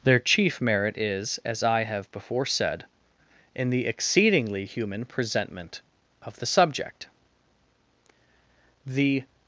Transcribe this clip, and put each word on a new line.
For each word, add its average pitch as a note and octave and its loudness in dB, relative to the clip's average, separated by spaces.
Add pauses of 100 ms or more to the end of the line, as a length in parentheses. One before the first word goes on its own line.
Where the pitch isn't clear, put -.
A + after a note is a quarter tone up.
Their B2+ 6
chief - 2
merit G#2+ 0
is, G#2 -4
as A#2 -4
I A2+ 2
have G#2+ -6
before A#2+ -4
said, E2 -2 (680)
in B2+ -2
the B2+ 0
exceedingly A#2 2
human G#2+ -6
presentment G#2 -6 (460)
of - -14
the A#2+ -8
subject. - 0 (1800)
The C3+ 2 (240)